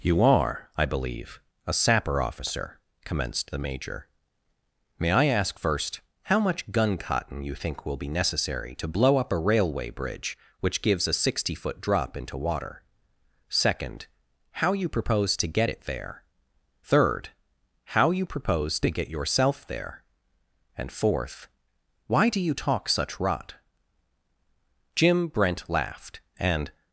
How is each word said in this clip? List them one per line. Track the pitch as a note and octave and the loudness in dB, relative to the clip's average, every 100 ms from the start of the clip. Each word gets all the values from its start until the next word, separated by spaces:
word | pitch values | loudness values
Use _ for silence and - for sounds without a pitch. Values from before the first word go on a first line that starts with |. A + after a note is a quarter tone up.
"You | F2+ E2+ | 4 4
are, | A#2+ A2+ A#1 - - | 6 6 2 -4 -8
I | - | -2
believe, | D2 C#2 B1+ A#1 A#1 - _ _ - | 0 0 -2 -6 -10 -16 _ _ -4
a | |
sapper | F2 - A2+ - C#2 | 0 2 2 2 0
officer," | A#1 - C2 - G1+ - _ _ | 0 -4 -8 -6 -8 -12 _ _
commenced | - D#2+ A#1+ - - | -4 -2 -2 -4 -6
the | C#2+ | -4
Major. | C#2 C2 - G#1 - _ _ _ _ _ _ _ _ _ | -4 -6 -8 -10 -12 _ _ _ _ _ _ _ _ _
"May | E2 | 2
I | G2 | 4
ask | D3 A2+ G2 - | 4 2 0 -2
first | E2 D2+ - - _ _ | 0 0 -2 -8 _ _
how | - G#3 | 0 2
much | G3+ E3+ - | 2 0 -2
gun | A2+ A2 F#2 | 0 2 0
cotton | - C2 - C#2 | 0 -2 -2 -8
you | C#2+ | -6
think | C2 E2 C#2+ | -4 -4 -4
will | - C#2 | -6 -4
be | C#2+ | -2
necessary | D#2+ F#2 D#2 - B1+ A1+ | 0 0 -2 -4 -4 -6
to | - E2 | -8 -4
blow | E2+ B2+ C#3 | 2 4 4
up | - | 2
a | E2+ | 0
railway | F2 A2 F2+ C#2 A#1 | 2 4 2 0 -6
bridge | A1+ B1+ G1+ - - _ _ | -6 -6 -6 -8 -10 _ _
which | F#2 - | -2 0
gives | A2 F#2 - | 2 2 0
a | |
sixty | - - - - | 0 0 0 -4
foot | D#2+ - - | -4 -6 -4
drop | - G2 B1+ C2+ | 0 2 0 -6
into | B1+ | -8
water; | C#2 D#2+ D#2+ - - _ _ _ _ _ _ _ | -4 -2 -2 -6 -14 _ _ _ _ _ _ _
second, | - A2+ - C2 A1 - _ _ _ _ | 0 0 0 -6 -8 -16 _ _ _ _
how | - E3 | -2 0
you | G3 F3+ | 0 -2
propose | A#2 - G#2+ G2+ - | -2 2 2 2 0
to | D#2+ | 0
get | A2 A2 | 0 0
it | - | -2
there; | - B1+ G1+ - _ _ _ _ _ _ | -8 -8 -8 -14 _ _ _ _ _ _
third, | - C#3+ F#2+ G1+ - _ _ _ _ _ - | 2 4 4 0 -8 _ _ _ _ _ -2
how | A2 C#3 | 2 2
you | F#3 | 2
propose | F#3 - - E2+ D2+ - | -2 -4 0 0 0 0
to | - | -2
get | - D#2 | -2 -4
yourself | D#2 C#2+ - C3 - - | -4 -2 2 2 0 -8
there; | A#1 G1+ - _ _ _ _ _ _ _ - | -8 -8 -14 _ _ _ _ _ _ _ -10
and | C2 | -10
fourth, | - A2 D2 B1 - - _ _ _ _ _ - | 0 0 0 -4 -12 -20 _ _ _ _ _ 0
why | A#2+ A3+ | 2 4
do | G#3 | 2
you | F3 | -2
talk | C3+ - A#2+ - | -2 0 0 0
such | - D2 - | -2 -2 -2
rot?" | F#2 C2 - - _ _ _ _ _ _ _ _ _ _ _ _ _ | -2 -2 -6 -20 _ _ _ _ _ _ _ _ _ _ _ _ _
Jim | - E3 F3 E3+ | 2 4 4 0
Brent | A2 F#2 F2+ - | 2 2 2 -2
laughed | E2 A#1 A1 - - _ - | -2 -2 -8 -18 -20 _ -2
and | F2+ D#2+ D2 _ _ | 0 0 -2 _ _